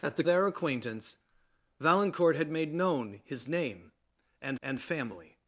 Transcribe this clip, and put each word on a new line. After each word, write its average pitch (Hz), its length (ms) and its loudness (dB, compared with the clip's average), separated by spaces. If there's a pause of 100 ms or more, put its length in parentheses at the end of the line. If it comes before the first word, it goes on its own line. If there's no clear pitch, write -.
At 139 120 -2
the 165 100 0
their 180 220 4
acquaintance, 120 680 -4 (640)
Valancourt 175 560 4
had 151 160 -2
made 156 220 -2
known 139 500 0
his 131 240 -4
name 127 460 -4 (480)
and 135 200 -4
and 131 180 -4
family. 110 560 -6 (120)